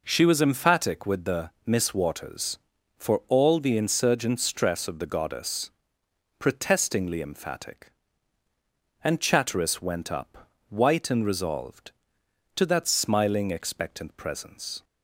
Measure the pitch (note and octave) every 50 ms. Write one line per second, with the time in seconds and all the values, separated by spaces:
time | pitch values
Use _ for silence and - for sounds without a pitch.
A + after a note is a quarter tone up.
0 | _ - - - E3 E3+ E3 C#3+ D3+ C#3 C3 - - E3+ F3 D#3+ - G2+ D#2+ -
1 | - G2+ G2 F#2 E2+ F#2+ F2+ E2+ E2 E2+ _ _ _ - A2+ A#2 - - - G2
2 | F2+ E2 D#2 - - - - - - - - _ _ _ _ _ _ _ _ _
3 | - - G#2+ G2+ _ _ C3 C3 C#3 D#3 E3 E3 C#3 C3+ A#2 A2 G#2+ G#2 - -
4 | - B2 A#2+ A#2 A#2 A2+ B2 - - - - - B2+ F#2+ E2+ - - - E2+ D#2+
5 | E2+ D#2 - E2 D#2+ D#2 B1 A#1+ - - - - - - _ _ _ _ _ _
6 | _ _ _ _ _ _ _ _ - C#3+ - _ - - G3 F3+ - - - G#2
7 | F#2 F2 E2+ E2 D2+ C#2+ C#2+ - - D#2 C2 - - - - _ - - _ _
8 | _ _ _ _ _ _ _ _ _ _ _ _ _ _ _ _ _ _ _ _
9 | - D#3 E3 D#3 - - - D3+ B2+ - - F#2+ E2+ D#2+ - - F#2 F2+ E2+ E2+
10 | E2+ - E2+ C#2 - _ _ - - _ _ _ _ _ G#2 G#2 A#2+ C#3 D#3+ D#3+
11 | - - C3 A#2 A2 G2+ G2 F2 F#2 E2 D2+ C2+ B1 B1 _ - _ - _ _
12 | _ _ _ _ _ _ _ _ _ _ _ - F#3+ D#3+ F3+ E3+ - - - -
13 | - - G#2+ G#2 G#2+ G#2 G#2 G#2 G2+ F#2+ E2+ D#2+ - - - - E2+ - _ -
14 | F2 D2+ _ - - D#2+ D2 - - - - - - - - - _ _ _ _